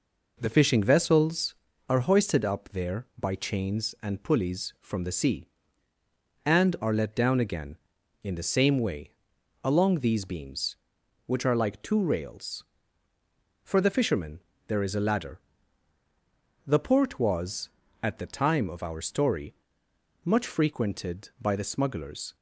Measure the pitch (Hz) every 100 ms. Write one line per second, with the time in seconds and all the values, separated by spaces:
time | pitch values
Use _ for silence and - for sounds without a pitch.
0 | _ _ _ _ 113 151 143 120 101 156
1 | - 160 156 165 - - _ _ - 127
2 | 123 202 202 135 123 104 - 95 87 101
3 | - - 95 95 - 98 95 104 104 -
4 | 104 98 - 147 90 90 - - - 98
5 | 90 - 147 78 - _ _ _ _ _
6 | _ _ _ _ 147 170 190 170 113 110
7 | 107 123 123 131 110 85 73 80 _ _
8 | _ _ 101 85 - 127 135 139 110 76
9 | 76 _ _ _ _ _ 131 151 190 170
10 | 120 110 92 85 69 67 - - _ _
11 | _ _ - 123 131 117 110 - - 214
12 | 175 92 69 57 - - _ _ _ _
13 | _ _ _ _ _ _ - 190 190 262
14 | - 113 78 78 _ _ - 104 98 101
15 | 104 104 76 90 _ _ _ _ _ _
16 | _ _ _ _ _ _ - 147 - 262
17 | 262 - 113 87 90 - - _ _ _
18 | 110 - 95 - 143 160 92 85 85 80
19 | - - 143 85 73 _ _ _ _ _
20 | _ _ 170 226 - - 151 - 107 95
21 | 92 90 - _ 107 101 101 - 135 98
22 | 71 76 - _